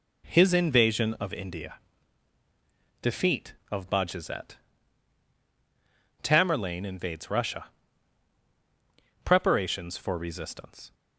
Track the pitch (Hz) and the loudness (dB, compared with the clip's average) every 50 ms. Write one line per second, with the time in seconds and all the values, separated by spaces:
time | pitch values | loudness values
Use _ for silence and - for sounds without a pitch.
0 | _ _ _ _ - - - 165 185 185 175 175 175 165 123 123 113 113 107 - | _ _ _ _ -20 2 6 6 6 6 4 2 2 4 4 4 4 4 2 2
1 | 113 110 110 - 107 92 - 90 98 95 - 82 80 - - - _ _ _ _ | 0 0 0 -4 -6 -6 -6 -8 -8 -8 -8 -8 -10 -10 -14 -18 _ _ _ _
2 | _ _ _ _ _ _ _ _ _ _ _ _ _ _ _ _ _ _ _ _ | _ _ _ _ _ _ _ _ _ _ _ _ _ _ _ _ _ _ _ _
3 | - 123 - - - 180 156 - _ - - _ _ _ 107 98 92 92 104 98 | -2 -2 0 2 0 0 0 -2 _ -14 -20 _ _ _ -6 -6 -2 0 0 0
4 | 92 90 - 87 80 - - - - - - _ _ _ _ _ _ _ _ _ | 0 0 -4 -8 -8 -8 -10 -10 -10 -14 -20 _ _ _ _ _ _ _ _ _
5 | _ _ _ _ _ _ _ _ _ _ _ _ _ _ _ _ _ _ _ _ | _ _ _ _ _ _ _ _ _ _ _ _ _ _ _ _ _ _ _ _
6 | _ _ _ _ - - 151 160 185 185 160 123 101 90 87 87 98 98 95 90 | _ _ _ _ 0 4 4 4 4 4 0 0 0 -2 -4 -4 -6 -6 -6 -6
7 | - 90 82 82 - - 101 113 120 - - - - - _ _ _ _ _ _ | -6 -6 -6 -6 -6 -2 -2 -2 -2 -2 -8 -10 -12 -14 _ _ _ _ _ _
8 | _ _ _ _ _ _ _ _ _ _ _ _ _ _ _ _ _ _ _ - | _ _ _ _ _ _ _ _ _ _ _ _ _ _ _ _ _ _ _ -20
9 | _ _ _ _ _ - 180 185 - 196 151 107 95 90 - - 87 87 - - | _ _ _ _ _ 4 4 4 6 4 2 2 0 -2 -4 -6 -6 -8 -10 -6
10 | - - 92 85 85 85 82 87 80 - - - - - - - - - _ _ | -4 -4 -2 -2 -4 -6 -6 -6 -8 -10 -10 -14 -16 -18 -20 -20 -20 -20 _ _
11 | _ _ _ | _ _ _